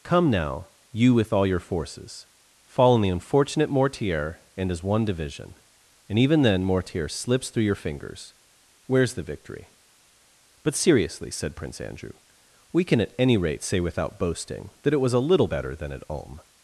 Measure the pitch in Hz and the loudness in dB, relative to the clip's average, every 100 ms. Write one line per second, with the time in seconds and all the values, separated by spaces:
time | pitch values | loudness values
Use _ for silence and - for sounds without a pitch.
0 | - 175 170 101 76 67 - _ _ 110 | 2 2 4 2 0 -6 -12 _ _ 2
1 | 123 120 107 101 98 90 - 87 - - | 4 6 4 2 2 0 -2 -4 -4 -12
2 | 98 - - _ _ _ _ - 127 120 | -16 -18 -20 _ _ _ _ 4 6 6
3 | 98 90 - 139 143 160 151 139 135 - | 4 0 0 0 2 0 0 2 0 -2
4 | 104 78 76 82 _ - 92 85 95 107 | -4 -2 -4 -8 _ -6 -4 -2 -2 0
5 | 107 85 76 - 50 - _ _ _ _ | 0 -4 -6 -10 -18 -20 _ _ _ _
6 | _ 101 135 160 123 95 95 92 - 92 | _ 2 4 4 4 4 2 0 -2 -6
7 | 71 - - 127 - 120 107 95 85 73 | -6 -6 -2 -2 -2 -2 0 -2 -4 -8
8 | - - - _ _ _ _ _ - 131 | -12 -16 -20 _ _ _ _ _ 0 2
9 | 123 - 80 73 - - - _ _ _ | 2 -2 -8 -10 -12 -16 -16 _ _ _
10 | _ _ _ _ _ _ 117 - - 135 | _ _ _ _ _ _ -6 0 4 4
11 | 80 - - - 78 71 65 - 55 - | 2 -6 -10 -8 -8 -8 -12 -10 -12 -12
12 | - - _ _ _ _ _ 165 185 135 | -16 -18 _ _ _ _ _ -2 2 2
13 | 95 - 127 113 82 69 - 95 87 - | 2 0 2 4 2 -4 -2 -2 0 -2
14 | 80 - 87 82 - - 98 _ 143 147 | -6 -4 -4 -4 -10 -12 -14 _ -2 0
15 | 131 123 139 185 95 71 65 67 73 65 | 2 0 2 2 2 -2 -6 -8 -10 -10
16 | - 73 50 73 - _ | -10 -12 -10 -18 -20 _